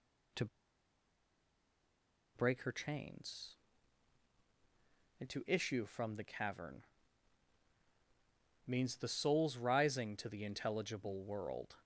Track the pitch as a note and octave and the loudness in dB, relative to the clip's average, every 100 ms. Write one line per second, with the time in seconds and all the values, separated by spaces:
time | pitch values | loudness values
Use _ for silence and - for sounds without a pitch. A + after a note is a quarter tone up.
0 | _ _ _ - A2+ _ _ _ _ _ | _ _ _ -2 -2 _ _ _ _ _
1 | _ _ _ _ _ _ _ _ _ _ | _ _ _ _ _ _ _ _ _ _
2 | _ _ _ - B2 B2+ - - - D3 | _ _ _ 4 4 4 -2 -4 -4 -4
3 | - - - - - - _ _ _ _ | -6 -10 -10 -10 -14 -16 _ _ _ _
4 | _ _ _ _ _ _ _ _ _ _ | _ _ _ _ _ _ _ _ _ _
5 | _ _ C3 C#3+ - F3 - B2+ G#2 - | _ _ -8 -6 0 2 2 0 0 -2
6 | A2+ G#2+ G#2 - G#2 G2 E2+ C#2 - _ | -2 -2 -8 -4 -2 -2 -8 -10 -18 _
7 | _ _ _ _ _ _ _ _ _ _ | _ _ _ _ _ _ _ _ _ _
8 | _ _ _ _ _ _ - B2+ B2+ - | _ _ _ _ _ _ 0 2 2 0
9 | A#2+ - D3+ D3+ D#3+ B2 A#2+ C3 D3 B2+ | -2 0 4 6 4 2 4 6 6 2
10 | A2 G#2 A2+ G#2+ G#2 G2+ A2+ A2 G2+ A2 | -2 -4 -6 -4 -4 -2 0 0 -2 -4
11 | G#2 G2 G2 G2+ D#2+ B1 A#1 - | -4 -6 -4 -2 -2 -4 -6 -14